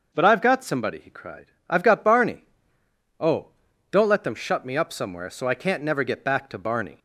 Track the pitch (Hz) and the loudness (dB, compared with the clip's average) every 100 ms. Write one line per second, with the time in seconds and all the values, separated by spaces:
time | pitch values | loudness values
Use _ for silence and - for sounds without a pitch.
0 | _ - 180 220 240 254 - 135 107 80 | _ 2 4 4 2 0 -2 -4 -4 -8
1 | - - 87 76 - _ _ 175 226 196 | -18 -18 -16 -16 -20 _ _ 2 4 4
2 | 214 240 214 85 _ _ _ _ _ _ | 4 4 2 -4 _ _ _ _ _ _
3 | _ _ 110 107 - _ _ _ _ 190 | _ _ -2 -2 -6 _ _ _ _ 2
4 | 214 202 - 113 - 185 127 135 165 - | 4 2 0 -8 -4 -4 -2 -4 -4 -6
5 | 113 87 90 - 127 127 185 165 151 143 | -8 -8 -12 -6 -4 -2 -2 -4 -2 -2
6 | 127 113 135 135 - 104 104 117 92 67 | -2 -2 -2 -2 -4 -10 -4 -4 -6 -12